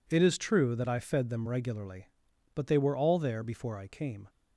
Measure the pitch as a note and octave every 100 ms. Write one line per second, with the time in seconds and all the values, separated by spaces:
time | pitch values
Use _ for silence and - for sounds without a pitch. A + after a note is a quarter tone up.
0 | _ E3 F3+ - - G#3+ B2+ A#2+ B2+ A#2+
1 | - D3 A#2+ A#2 A2+ B2 B2 G#2+ G2 F#2
2 | - _ _ _ _ - C#3 D3 C#3 C3
3 | D#3 F3 C#3+ A2 A2+ A2+ A#2+ G2+ G2 -
4 | C3+ G2+ G2 _ _